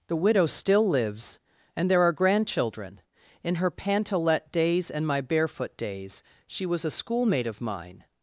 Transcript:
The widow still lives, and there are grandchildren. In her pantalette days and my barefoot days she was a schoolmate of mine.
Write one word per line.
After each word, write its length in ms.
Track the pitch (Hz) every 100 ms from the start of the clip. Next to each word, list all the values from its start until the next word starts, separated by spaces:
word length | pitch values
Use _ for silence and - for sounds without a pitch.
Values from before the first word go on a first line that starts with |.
| _
The 80 |
widow 300 | 165 190 220
still 420 | 165 - - 202 220
lives, 520 | 139 110 107 - - _ _ _ -
and 120 | 180
there 140 | 180
are 100 | 175
grandchildren. 880 | 156 185 208 214 - 120 110 95 98 _ _ _ _
In 140 | 165 175
her 140 | 180
pantalette 800 | - 202 202 214 185 165 156 _
days 400 | 170 165 175 175
and 160 | 151 156
my 140 | 139
barefoot 560 | 135 160 160 - 120 -
days 460 | 110 98 98 - _ _ _
she 200 | - 185
was 180 | 170
a 60 | 160
schoolmate 560 | - - 233 240 143 117
of 140 | 107
mine. 440 | 117 95 85 95 _ _